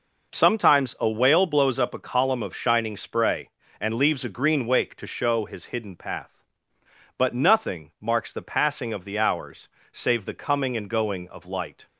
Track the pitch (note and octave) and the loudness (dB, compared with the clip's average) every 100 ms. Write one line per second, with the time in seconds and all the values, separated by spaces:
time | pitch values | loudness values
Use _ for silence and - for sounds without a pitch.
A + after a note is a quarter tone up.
0 | _ _ _ - E3+ D3 E3 C#3+ C3 - | _ _ _ 2 4 6 4 4 2 0
1 | A2+ A2 B2+ D#3+ F#3 D3 C#3 B2 A#2+ G#2 | -2 2 4 4 4 4 2 2 -2 -4
2 | - B2+ C3 B2+ A2 - B2 A#2 A2+ G#2 | -2 0 2 0 -4 -2 2 2 0 -8
3 | - A#2 A2 E2 C2+ _ _ _ G#2+ A#2 | -4 0 2 0 -6 _ _ _ -4 0
4 | D3 C#3 A#2+ G2 C#3+ D#3 A#2 B2 G2+ - | 0 0 -6 -2 0 0 2 0 0 -8
5 | G2+ - A#2+ A#2 F#2+ F#2+ - A#2+ G#2+ F2+ | -12 -2 0 0 -2 -10 -8 -8 -8 -12
6 | G2 E2+ - _ _ _ _ _ _ _ | -8 -8 -10 _ _ _ _ _ _ _
7 | _ - B2+ A#2+ D#3+ G#3+ - F2 D#2+ _ | _ -2 -2 2 2 2 0 -6 -10 _
8 | G#2+ A#2 - A2 F2+ C3+ D3 - A#2 G#2 | -2 -2 -2 -10 -6 -2 -2 -2 -6 -6
9 | F#2 G2+ G#2+ F2 D2 D#2 - _ _ - | -4 0 0 0 -6 -16 -20 _ _ -4
10 | C3 A#2+ G#2 - - C#3+ C3+ A#2+ G2+ A2+ | 0 0 -2 -8 -2 0 0 -4 -2 -2
11 | G#2+ F#2+ F2 F#2 F#2 F#2+ D#2+ - - | 0 -2 -6 -12 -6 -4 -4 -10 -20